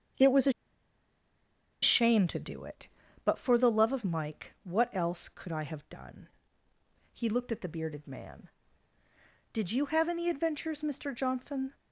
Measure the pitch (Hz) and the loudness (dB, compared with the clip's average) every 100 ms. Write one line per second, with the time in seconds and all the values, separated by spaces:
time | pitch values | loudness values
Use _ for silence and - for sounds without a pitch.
0 | _ _ 262 269 269 - _ _ _ _ | _ _ 6 8 4 -2 _ _ _ _
1 | _ _ _ _ _ _ _ _ - - | _ _ _ _ _ _ _ _ 0 4
2 | 233 226 180 147 143 135 - - - _ | 4 4 4 0 -6 -8 -10 -12 -18 _
3 | _ - - - - 240 240 214 226 262 | _ -2 0 0 2 4 4 4 2 2
4 | 185 165 151 - - _ 180 180 240 196 | -2 -2 -4 -10 -18 _ -4 0 0 2
5 | 170 175 - - 175 160 143 151 _ - | -2 -2 -10 -12 -8 -6 -6 -10 _ -14
6 | 65 - 170 _ _ _ _ _ _ _ | -14 -16 -20 _ _ _ _ _ _ _
7 | _ - 233 226 247 220 170 160 160 151 | _ -4 0 0 -2 -6 -4 -4 -6 -6
8 | 143 123 98 67 - _ _ _ _ _ | -10 -10 -10 -14 -18 _ _ _ _ _
9 | _ _ _ _ _ 220 175 233 285 311 | _ _ _ _ _ -4 -2 0 2 2
10 | 320 339 339 285 330 302 320 302 302 277 | 2 0 -2 0 -2 -2 -6 -4 -4 -4
11 | 285 247 262 262 - 277 269 - _ | -6 -2 -2 -2 -4 -4 -4 -8 _